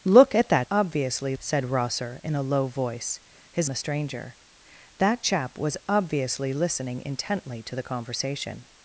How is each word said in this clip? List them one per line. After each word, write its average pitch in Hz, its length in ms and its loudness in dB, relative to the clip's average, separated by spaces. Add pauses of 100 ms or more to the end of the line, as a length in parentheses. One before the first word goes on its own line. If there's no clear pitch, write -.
"Look 214 300 10
at - 160 2
that 131 220 2
obviously!" 139 680 0
said 131 320 -2
Rosser 123 540 -2
in 151 120 -2
a 143 60 0
low 135 260 0
voice, 120 520 -4 (320)
his 160 180 0
the 131 60 -4
stranger. 135 640 -6 (640)
That 208 240 2
chap 143 360 -2
was 151 180 -2 (120)
obviously 139 680 0
listening 131 480 -2
intently 127 640 -6
to - 120 -8
the 127 60 -4
conversation. 120 840 -6 (200)